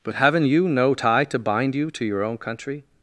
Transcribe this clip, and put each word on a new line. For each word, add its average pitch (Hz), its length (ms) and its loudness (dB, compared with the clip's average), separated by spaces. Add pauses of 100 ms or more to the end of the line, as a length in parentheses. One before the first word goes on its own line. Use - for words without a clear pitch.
"But 110 120 -6
haven't 147 300 4
you 156 220 2
no 131 280 2
tie 123 320 2
to 135 140 -4
bind 117 360 0
you 151 160 -4
to 123 140 -6
your 101 180 -2
own 113 140 -4
country? 139 480 -10 (180)